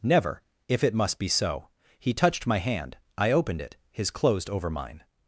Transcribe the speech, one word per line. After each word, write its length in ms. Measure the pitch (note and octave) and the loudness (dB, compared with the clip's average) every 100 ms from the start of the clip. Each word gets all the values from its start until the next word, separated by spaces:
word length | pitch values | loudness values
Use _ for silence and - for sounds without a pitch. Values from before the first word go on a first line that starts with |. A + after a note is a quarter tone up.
"Never, 380 | A2+ E3 F2 - _ _ - | 4 4 2 -8 _ _ -4
if 160 | B2 | 2
it 120 | C3 | 2
must 240 | A2 G2+ - | 2 0 -2
be 80 | F#2+ | -2
so." 420 | - F2+ C#2+ - _ _ _ | 0 0 -4 -10 _ _ _
He 120 | B2+ | -4
touched 360 | A#2+ F3 - - | 2 2 2 -2
my 100 | G#2 | 0
hand; 400 | A2 G2 C2+ - _ - | 0 -4 -8 -14 _ -2
I 120 | G#2+ | 2
opened 300 | D3 - E2 | 2 0 -6
it; 160 | C#2 - _ | -8 -14 _
his 200 | - G#2 | -6 -6
closed 380 | - C#3+ G2 F#2 | 2 2 2 -2
over 220 | G2 F2 | -4 -4
mine. 320 | D2+ B1 A#1 _ _ | -6 -8 -14 _ _